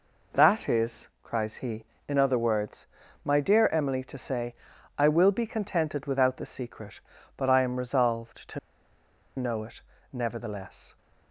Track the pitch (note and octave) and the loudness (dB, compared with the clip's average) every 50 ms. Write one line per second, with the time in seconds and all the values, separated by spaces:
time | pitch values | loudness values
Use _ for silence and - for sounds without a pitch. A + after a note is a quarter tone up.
0 | _ _ _ _ _ _ - - D3 F3 G#3+ G#3+ - - B2 A2+ A2+ A#2 - - | _ _ _ _ _ _ 4 6 6 6 6 2 -2 0 0 0 0 0 -2 -6
1 | - - _ _ _ - - A2+ A2 G#2+ - - - B2 A2 A2 - _ _ _ | -6 -8 _ _ _ -6 -4 -2 -2 -2 -4 -6 -6 -6 -6 -6 -10 _ _ _
2 | _ - C#3+ C#3 C3+ B2+ B2+ A#2+ A#2 A#2 A2 G#2+ G#2 - - - - _ _ - | _ -2 2 2 2 4 2 2 2 2 2 0 -2 -4 -6 -10 -10 _ _ -20
3 | - - - _ _ D3 C#3+ D3 C#3+ G3 G#3 A3 A3+ - - D#3+ D3 C#3 C3 C3 | -20 -20 -20 _ _ 0 0 2 4 4 4 4 4 2 2 0 0 0 -2 -4
4 | B2+ - - C3 - - C3+ B2 A#2+ B2 - _ - - - - - _ _ - | -4 -6 -6 -6 -4 -2 -2 -2 -4 -6 -8 _ -20 -20 -20 -20 -20 _ _ 2
5 | C#3+ D3+ D3+ E3 F#3 G3 G3 A#3 A#3 A3 - A3 G3+ - - F3 D#3+ D#3 - C#3+ | 2 4 6 6 4 4 4 2 -4 -2 -4 -4 -4 -2 0 -2 -2 0 -2 -4
6 | - C#3+ C3+ C3+ C3 B2+ C3 - - - - - B2 A#2 - - A2 G#2 - - | -2 -2 2 2 2 2 2 -2 -8 -6 -4 -6 -6 -8 -8 -14 -14 -14 -14 -18
7 | _ _ - - - - _ - C3+ B2+ C3 C3 C3 B2 B2 B2+ B2+ B2 - C3+ | _ _ -20 -20 -20 -20 _ -4 2 4 4 4 4 2 -2 -4 -4 0 2 2
8 | B2 A#2+ A#2 A#2 A#2 - - - - - - D3 _ _ _ _ _ _ _ _ | 2 2 0 -2 -8 -12 -16 -20 -16 -10 -10 -10 _ _ _ _ _ _ _ _
9 | _ _ _ _ _ _ _ C3 B2 B2 A#2 G#2+ G#2+ G#2+ - - - _ - _ | _ _ _ _ _ _ _ -4 -2 -2 -2 -2 -4 -8 -12 -18 -20 _ -20 _
10 | _ _ - B2 B2 A2+ A#2 A2 A2+ A2 G#2 G2 F#2+ - - - - - - _ | _ _ -6 -4 -4 -2 -2 -4 -6 -6 -6 -6 -8 -10 -12 -12 -14 -14 -16 _
11 | _ _ _ _ _ _ | _ _ _ _ _ _